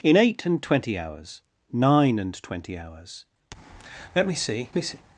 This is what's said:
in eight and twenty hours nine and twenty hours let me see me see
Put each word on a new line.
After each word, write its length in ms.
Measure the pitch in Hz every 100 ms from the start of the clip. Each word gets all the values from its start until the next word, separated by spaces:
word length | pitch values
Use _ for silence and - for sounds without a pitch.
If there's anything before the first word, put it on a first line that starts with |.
in 140 | - 202
eight 300 | 240 - 180
and 120 | 165
twenty 360 | - 139 - 95
hours 440 | 80 76 80 - _ _ _
nine 460 | 120 135 147 139 110
and 240 | 95 90
twenty 340 | - 90 85
hours 500 | 90 82 80 90 - _ _ _ - - - - - -
let 120 | 180 190
me 60 |
see 380 | 156 - 110 127
me 60 | 175
see 180 | 160 - _